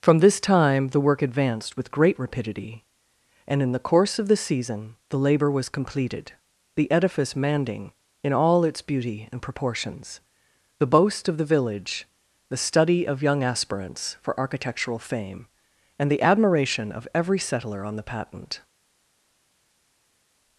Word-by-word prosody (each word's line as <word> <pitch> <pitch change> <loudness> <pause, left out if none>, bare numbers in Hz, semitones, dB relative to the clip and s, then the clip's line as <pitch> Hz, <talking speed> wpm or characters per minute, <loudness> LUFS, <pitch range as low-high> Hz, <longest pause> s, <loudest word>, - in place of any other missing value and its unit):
From 170 -2 +7
this 195 +3 +7
time 145 -9 +4
the 140 +3 +1
work 145 +1 +3
advanced 130 -5 -1
with 130 - -7
great 160 +6 +4
rapidity, 110 -3 -8 0.6
and 140 0 0
in 130 -2 0
the 130 0 -4
course 180 +4 +4
of 220 -3 -2
the 215 0 +5
season 115 - -4
the 140 - -2
Labor 145 +1 +3
was 135 -2 -2
completed; 130 -1 -5 0.5
the 150 - +1
edifice 165 -5 +1
Manding, 135 -8 -2 0.3
in 140 - 0
all 165 +4 +4
its 160 - -1
beauty 120 -6 -5
and 125 -1 -11
proportions, 130 -3 -7 0.6
the - - +2
boast 185 +9 +4
of 170 -4 0
the 160 - 0
village, 125 - -1 0.4
the 130 - -7
study 170 +6 +3
of 145 0 -4
young 140 -2 +2
aspirants 100 -6 -3
for - - -5
architectural 130 -3 -4
fame, 100 -6 -9 0.5
and 140 0 +1
the 145 - +1
admiration 165 - +3
of 110 - -11
every 185 +4 +1
settler 110 - -4
on 105 +1 -7
the 105 - -9
Patent. 105 - -9
135 Hz, 150 wpm, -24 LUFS, 120-160 Hz, 0.6 s, From